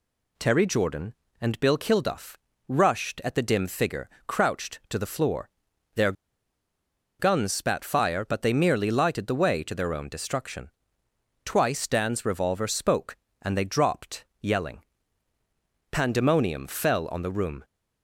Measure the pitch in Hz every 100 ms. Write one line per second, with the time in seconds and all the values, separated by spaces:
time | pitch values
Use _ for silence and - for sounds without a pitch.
0 | _ _ _ _ 117 127 202 120 87 73
1 | 95 - _ _ 117 113 135 151 - 220
2 | - - - - _ _ - 131 185 120
3 | - - 127 - 117 110 92 - 104 71
4 | 64 - - - 170 85 - - _ 104
5 | 101 - 151 73 - _ _ _ _ -
6 | 104 95 _ _ _ _ _ _ _ _
7 | _ _ 185 180 98 - - 98 - 143
8 | 104 87 110 110 113 123 180 120 104 120
9 | 170 135 101 131 180 87 78 92 87 78
10 | 73 80 - 135 - - 67 _ _ _
11 | _ _ _ _ - 202 123 139 - 117
12 | 107 120 113 90 90 92 110 - - 139
13 | - - _ _ 98 98 98 147 139 -
14 | - - _ _ 101 101 78 57 _ _
15 | _ _ _ _ _ _ _ _ _ -
16 | 131 117 131 160 104 71 69 - 160 104
17 | 80 87 87 98 90 71 - _ _ _